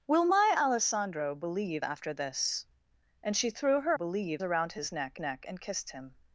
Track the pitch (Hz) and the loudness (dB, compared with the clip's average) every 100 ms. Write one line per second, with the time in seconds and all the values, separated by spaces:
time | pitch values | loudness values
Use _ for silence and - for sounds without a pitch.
0 | - 320 349 381 427 381 277 233 - 214 | 4 4 6 6 6 4 4 4 2 0
1 | 202 160 147 143 170 180 202 156 139 147 | -2 -2 -2 -2 -2 -2 -2 -2 -2 -4
2 | 156 143 139 - - - - _ _ _ | -6 -4 -4 -2 -2 -4 -8 _ _ _
3 | _ _ 208 208 240 214 285 277 294 330 | _ _ -4 0 -2 0 2 2 2 0
4 | 170 190 180 156 185 165 165 147 147 160 | 0 -2 -2 -2 0 0 0 -4 -6 -4
5 | 135 - 151 131 - 185 - 196 - 135 | -6 -6 -6 -6 -10 -10 -6 -8 -8 -12
6 | 131 - - | -14 -18 -20